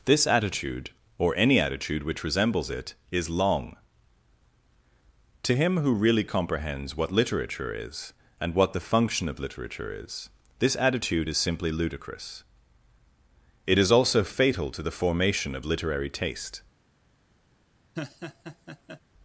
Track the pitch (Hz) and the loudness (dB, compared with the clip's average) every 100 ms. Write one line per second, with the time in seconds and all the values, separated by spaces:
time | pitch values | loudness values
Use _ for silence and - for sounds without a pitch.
0 | - 147 - 113 104 - 69 64 - _ | 4 4 4 2 2 -4 -6 -6 -10 _
1 | _ - 87 82 120 123 71 67 - 78 | _ 0 0 4 6 6 4 -2 -2 -2
2 | 73 78 80 78 113 95 65 65 - - | -2 -4 -2 0 2 0 -2 -8 -8 -18
3 | _ 90 80 85 98 78 58 - _ _ | _ -4 -2 0 2 0 -4 -16 _ _
4 | _ _ _ _ _ _ _ _ _ _ | _ _ _ _ _ _ _ _ _ _
5 | _ _ _ _ - 127 170 185 143 107 | _ _ _ _ 0 2 2 2 2 4
6 | 113 113 98 101 85 78 76 69 69 73 | 4 4 2 -2 0 -2 -4 -6 -6 -4
7 | 80 95 120 90 58 - 62 55 57 - | 2 2 2 -2 -4 -6 -6 -6 -10 -12
8 | - _ _ _ 85 85 95 90 - 113 | -16 _ _ _ -2 4 4 2 0 2
9 | 113 - 82 65 67 - 58 - 55 50 | 2 0 -4 -4 -8 -8 -10 -8 -8 -10
10 | 55 - - _ _ _ 127 - 131 123 | -12 -14 -16 _ _ _ 0 2 0 0
11 | - 82 78 73 92 82 85 80 82 71 | 0 0 0 -2 -2 -2 -2 0 -2 -4
12 | - - - - - _ _ _ _ _ | -12 -14 -16 -18 -20 _ _ _ _ _
13 | _ _ _ _ _ _ - 95 95 117 | _ _ _ _ _ _ 2 4 8 6
14 | 123 117 98 - 135 104 71 - 80 - | 6 2 0 2 2 2 -4 -4 -8 -2
15 | 90 85 95 101 76 67 76 82 85 71 | 0 2 2 0 -4 -6 -2 -2 0 -2
16 | 71 - 85 58 - - _ _ _ _ | -4 -4 -6 -6 -12 -14 _ _ _ _
17 | _ _ _ _ _ _ _ _ _ 165 | _ _ _ _ _ _ _ _ _ -10
18 | 143 - 165 _ 165 - - 151 - - | -10 -12 -16 _ -20 -20 -20 -20 -18 -20
19 | _ _ | _ _